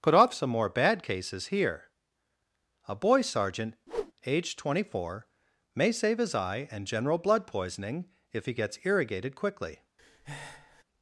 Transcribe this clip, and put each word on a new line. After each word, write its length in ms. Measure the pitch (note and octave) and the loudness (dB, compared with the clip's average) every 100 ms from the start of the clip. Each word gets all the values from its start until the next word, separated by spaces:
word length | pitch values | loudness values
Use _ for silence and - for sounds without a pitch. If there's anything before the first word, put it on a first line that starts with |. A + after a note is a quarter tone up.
Put 140 | - | 8
off 180 | E3 A#3+ | 8 8
some 160 | - C3 | 4 0
more 200 | A2+ G#2 | 2 0
bad 340 | - D#3 G#3+ | 4 4 2
cases 440 | - F#2+ - F#2+ - | -2 -4 -4 -8 -4
here; 420 | G3+ D3 D#2+ - _ _ _ _ _ _ _ _ _ - | 0 0 -2 -14 _ _ _ _ _ _ _ _ _ -10
a 80 | |
boy 260 | G2+ G3 C4 | 0 4 4
sergeant, 540 | - A2+ G2 F#2 A2 - - A#4 - _ - | 4 0 0 -2 -8 -8 -8 -8 -8 _ -2
aged 320 | D3+ F3 - | -2 -2 -6
twenty 380 | D3 D#3 G#3+ G2 | -2 -2 -2 -6
four, 320 | E2+ F#2+ - _ _ _ _ A#2+ | -6 -8 -14 _ _ _ _ 0
may 160 | F#3 | 2
save 260 | A3+ G#3+ A3+ | 2 0 0
his 160 | A3+ | 0
eye 340 | G#2+ F#2 G#2+ D3 | 0 -2 -4 -6
and 160 | G#2+ G2 | -8 -4
general 320 | A2+ C3+ E3 | -2 0 0
blood 280 | F#3+ A3 - | 2 2 0
poisoning 600 | G#2 F2+ F#2 G2+ D#3 F3 _ _ | -4 -4 -4 -6 -6 -8 _ _
if 140 | A2+ C3 | -6 -4
he 80 | |
gets 240 | A#2 G#2+ - | -2 -4 -2
irrigated 520 | F#3 G3 A#2+ F#2+ B2 C#3 | 0 0 0 -4 -6 -4
quickly. 440 | G3+ - E2 D2+ _ _ - _ - C#3+ - - - - _ _ | -6 -4 -10 -10 _ _ -20 _ -16 -14 -14 -18 -20 -20 _ _